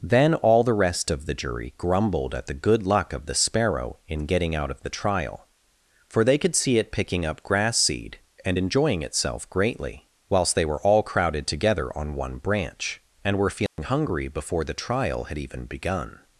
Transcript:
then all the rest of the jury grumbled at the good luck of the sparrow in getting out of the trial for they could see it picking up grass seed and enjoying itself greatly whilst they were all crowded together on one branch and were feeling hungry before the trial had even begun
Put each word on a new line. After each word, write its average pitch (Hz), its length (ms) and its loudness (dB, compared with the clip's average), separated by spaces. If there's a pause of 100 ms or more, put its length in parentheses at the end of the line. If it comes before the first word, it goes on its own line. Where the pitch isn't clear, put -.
then 127 320 4
all 113 280 6
the 120 100 2
rest 95 380 0
of 73 160 -4
the 76 80 -4
jury 60 420 -6
grumbled 87 560 0
at 62 140 -8
the 71 80 -6
good 104 280 2
luck 95 300 0
of 69 140 -8
the 64 80 -8
sparrow 78 720 0
in 76 180 -4
getting 85 300 0
out 71 160 -4
of - 100 -10
the - 80 -8
trial 85 560 -4 (640)
for 110 160 2
they 131 160 6
could 175 160 0
see 120 240 2
it - 120 -2
picking 92 320 -2
up 78 200 -4
grass 104 340 2
seed 58 400 -2 (260)
and 92 140 0
enjoying 92 480 2
itself - 460 -4
greatly 73 580 -2 (220)
whilst 92 260 2
they 87 100 2
were 76 180 -2
all 104 200 6
crowded 78 440 0
together 82 500 0
on 73 180 -4
one 65 220 -6
branch - 640 -4 (240)
and 101 120 2
were 98 120 4
feeling - 340 -4
hungry 98 480 -2
before 76 380 -2
the 76 80 -6
trial 87 500 -2
had 76 140 -8
even 65 260 -8
begun 71 560 -6 (200)